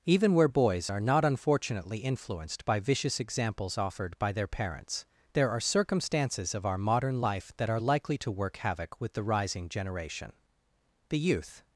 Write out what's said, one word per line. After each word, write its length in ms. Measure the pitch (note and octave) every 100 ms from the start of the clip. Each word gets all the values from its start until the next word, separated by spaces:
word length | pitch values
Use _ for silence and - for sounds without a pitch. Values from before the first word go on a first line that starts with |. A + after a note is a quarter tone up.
Even 280 | - F#3+ G3+
where 140 | E3+ D#3
boys 440 | C#3 A#2+ F2+ E2+
are 140 | G2+
not 240 | A2 D3
unfortunately 720 | D3+ C3+ - C#3+ - G#2+ F2 A2
influenced 680 | C3 C3 - F2+ D#2+ - -
by 120 | G#2+
vicious 400 | G2+ C3+ C#3+ -
examples 600 | A2+ - A2+ - F#2+ -
offered 380 | G2 - F#2 -
by 120 | G#2
their 160 | G2+ G2+
parents, 600 | - G2 C#2 - - - _ _
there 160 | D3+ B2+
are 120 | C3
circumstances 920 | - G3 G3+ F#3 - D#3 C#3 - F2+
of 140 | G#2 G2
our 100 | F#2+
modern 420 | G#2 A#2+ C3 B2+
life 320 | A#2 G2 - -
that 140 | A2+
are 100 | A2+
likely 380 | A#2 D3 - D3
to 120 | -
work 260 | G2 G2 -
havoc 440 | A2+ F2+ E2 -
with 140 | A2+
the 80 | -
rising 460 | G#2 G#2+ G2+ G2 F2
generation. 640 | G#2 F#2+ F#2 D#2 - - _ _ _ _ _ _ _ _
The 100 | D3+
youth 440 | E3+ G2 - - _